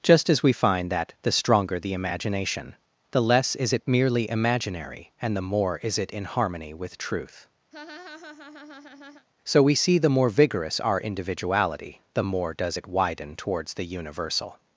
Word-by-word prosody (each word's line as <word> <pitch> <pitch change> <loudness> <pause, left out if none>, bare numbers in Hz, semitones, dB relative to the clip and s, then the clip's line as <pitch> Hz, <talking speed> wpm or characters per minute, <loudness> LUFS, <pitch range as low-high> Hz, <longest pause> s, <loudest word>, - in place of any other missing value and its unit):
Just 170 0 +7
as 145 - +4
we 135 -3 +6
find 95 -5 +1
that 85 -2 -3
the - - 0
stronger 100 -6 +3
the 100 +2 -5
imagination 95 +2 -4 0.4
the 130 - +3
less 120 +3 +4
is 130 -2 -1
it 120 - +1
merely 125 -3 +2
imaginary 110 - -2
and 115 -3 -2
the 95 - -3
more 95 -2 -1
is 115 -3 -2
it 95 - -4
in 105 -2 -7
harmony 90 -7 -3
with 90 +3 -11
truth, - - -8 1.9
so 150 - +6
we 145 +2 +6
see 175 +7 +5
the 160 -2 +4
more 130 -3 +3
vigorous 115 - +2
our - - +1
individuality 95 -4 -3
the - - 0
more 90 -4 -3
does - - -3
it - - -8
widen 75 +1 -2
towards - - -5
the - - -6
universal. 85 -4 -5
100 Hz, 165 wpm, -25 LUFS, 90-125 Hz, 1.9 s, Just